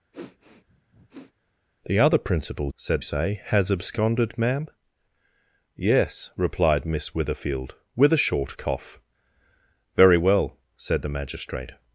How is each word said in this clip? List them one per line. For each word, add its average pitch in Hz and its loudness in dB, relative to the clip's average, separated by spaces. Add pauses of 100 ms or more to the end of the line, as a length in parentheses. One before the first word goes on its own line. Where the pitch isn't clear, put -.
(1900)
'The 98 0
other 151 4
principal, 76 -2
said - -2
say, 87 -4
has 101 0
absconded, 110 -2
ma'am?' 131 -2 (1040)
'Yes,' 107 0
replied 80 2
Miss 80 -4
Witherfield, 69 -4 (200)
with 143 4
a 151 0
short - -4
cough. - -6 (1000)
'Very 92 8
well,' 87 2 (180)
said 80 -2
the 76 -4
magistrate. 71 -8 (240)